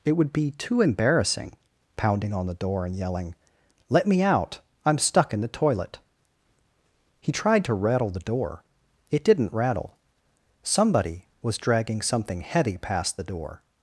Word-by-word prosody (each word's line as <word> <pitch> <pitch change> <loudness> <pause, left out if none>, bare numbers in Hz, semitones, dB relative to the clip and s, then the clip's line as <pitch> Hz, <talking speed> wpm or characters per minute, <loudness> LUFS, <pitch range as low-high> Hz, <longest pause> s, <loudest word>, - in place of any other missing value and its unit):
It 150 - +3
would 155 -3 +1
be 150 -2 0
too 240 - 0
embarrassing, 135 - +2 0.4
pounding 105 -1 0
on 90 -2 -3
the 90 - -6
door 95 0 -3
and 90 +1 -6
yelling, 90 -2 -5 0.5
"Let 170 +5 +4
me 190 -2 +4
out! 195 0 +2 0.3
I'm 150 0 +4
stuck 155 - +4
in 105 - -1
the 115 - -2
toilet..." 130 - -1 1.2
He - - -2
tried 215 +6 +3
to 115 - 0
rattle 110 +3 +1
the 95 0 -7
door. 115 +8 -4 0.5
It 150 0 +1
didn't 220 - +4
rattle. 120 +3 -2 0.7
Somebody 100 - +2 0.2
was 115 -3 -2
dragging 115 -2 0
something 105 -4 -1
heavy 130 - 0
past - - -3
the - - -6
door. - - -10
115 Hz, 155 wpm, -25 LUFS, 95-150 Hz, 1.2 s, Let